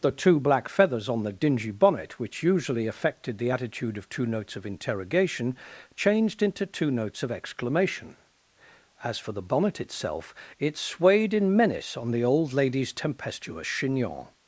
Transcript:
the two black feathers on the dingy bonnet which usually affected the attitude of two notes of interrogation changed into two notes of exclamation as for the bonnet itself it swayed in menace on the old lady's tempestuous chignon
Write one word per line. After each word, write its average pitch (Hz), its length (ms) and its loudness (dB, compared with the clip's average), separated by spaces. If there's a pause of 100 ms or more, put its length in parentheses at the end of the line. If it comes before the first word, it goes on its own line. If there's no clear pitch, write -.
the 139 100 2
two 165 280 4
black 135 280 4
feathers 127 400 2
on 117 140 0
the 104 120 -2
dingy 117 360 0
bonnet 127 500 2
which - 220 -8
usually 143 460 2
affected 127 500 -4
the 120 140 0
attitude 123 480 -4
of 98 120 -10
two 127 160 -2
notes 110 300 -4
of 98 100 -10
interrogation 117 920 -2 (400)
changed 214 440 2
into 202 240 0
two 160 240 -2
notes 113 320 -2
of 120 120 -4
exclamation 123 840 -2 (880)
as 117 160 -4
for 107 140 -8
the 98 100 -6
bonnet 147 380 0
itself - 520 -6 (240)
it 151 200 -2
swayed 202 560 4
in 196 200 4
menace 202 440 2
on 120 160 -4
the 117 100 2
old 139 300 2
lady's 131 400 0
tempestuous - 760 -8
chignon 120 600 -4 (180)